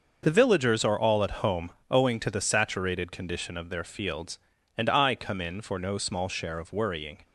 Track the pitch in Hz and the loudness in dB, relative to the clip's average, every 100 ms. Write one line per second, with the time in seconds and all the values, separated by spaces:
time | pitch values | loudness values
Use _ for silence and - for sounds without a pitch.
0 | _ _ 156 170 262 180 127 110 110 104 | _ _ 2 6 6 6 4 4 2 4
1 | 113 107 98 - 110 87 85 - _ 131 | 4 4 2 0 0 0 -4 -14 _ 4
2 | 131 113 - 104 - 110 107 - 92 90 | 4 0 -4 -2 0 2 2 -2 -2 -2
3 | 87 - 87 87 - 87 85 87 85 - | -4 -8 -6 -6 -6 -10 -8 -8 -8 -6
4 | 95 76 85 - _ _ _ - 113 139 | -4 -4 -10 -14 _ _ _ -4 0 2
5 | 139 117 - 95 85 92 - 95 92 101 | 2 0 -6 -6 -6 -8 -6 -6 -4 -4
6 | - 92 95 - 85 82 82 95 110 82 | -4 -2 -4 -4 -6 -8 -6 -4 -2 -4
7 | 76 73 _ | -8 -14 _